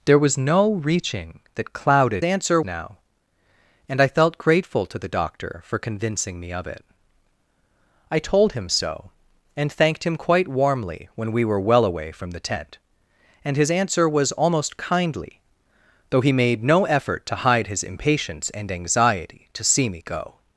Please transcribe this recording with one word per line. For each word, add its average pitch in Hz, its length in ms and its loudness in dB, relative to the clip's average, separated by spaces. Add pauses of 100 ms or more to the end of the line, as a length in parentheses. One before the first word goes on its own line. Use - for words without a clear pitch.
There 147 140 6
was 143 180 2
no 175 360 2
reaching 143 680 -4 (140)
that - 180 -8
clouded 135 520 2
answer 175 400 0
now, 87 320 -8 (880)
and 131 140 -4
I 135 80 6
felt 160 300 2
grateful 160 480 2
to - 120 -12
the 92 120 -10
doctor 90 520 -6
for - 160 -6
convincing 104 640 -6
me 87 140 -10
of 90 120 -6
it. - 200 -12 (1200)
I 160 100 0
told 202 340 2
him 95 160 -8
so - 400 -4 (480)
and 147 140 -2
thanked 156 320 2
him 165 120 -2
quite 180 320 2
warmly 131 680 -2
when 110 160 -4
we 117 120 2
were 107 160 2
well 113 240 4
away 82 280 -2
from 90 180 -12
the 85 100 -10
tent, - 380 -8 (680)
and 143 120 -2
his 147 160 2
answer 175 360 0
was 143 260 2
almost 160 440 0
kindly, 165 640 -4 (720)
though 131 100 4
he 139 100 4
made 120 320 2
no 170 220 4
effort 139 400 -2
to 110 100 -6
hide 117 320 2
his 101 160 -6
impatience 95 680 -4
and 104 200 -8
anxiety 92 800 -2
to - 140 -10
see 127 240 2
me 82 160 -10
go. - 320 -8 (200)